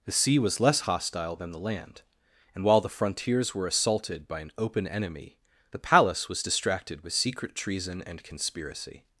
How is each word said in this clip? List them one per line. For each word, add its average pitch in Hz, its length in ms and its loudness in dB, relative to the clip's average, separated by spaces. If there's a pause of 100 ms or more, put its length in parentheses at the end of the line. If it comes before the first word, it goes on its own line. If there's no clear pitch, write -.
The 110 60 -8
sea 143 280 4
was 107 200 2
less 139 220 4
hostile 85 540 -2
than 85 160 -8
the 82 80 -10
land; 101 420 -6 (540)
and 95 80 -4
while 107 160 10
the 117 80 -2
frontiers 120 680 0
were 95 120 -2
assaulted 90 600 0
by 80 140 -6
an 78 180 -12
open 107 300 -2
enemy, 87 480 -6 (360)
the - 60 -10
palace - 500 4
was - 160 -4
distracted 92 580 -2
with 85 140 -10
secret - 400 -4
treason 92 480 -4
and 82 200 -12
conspiracy. - 840 -10 (140)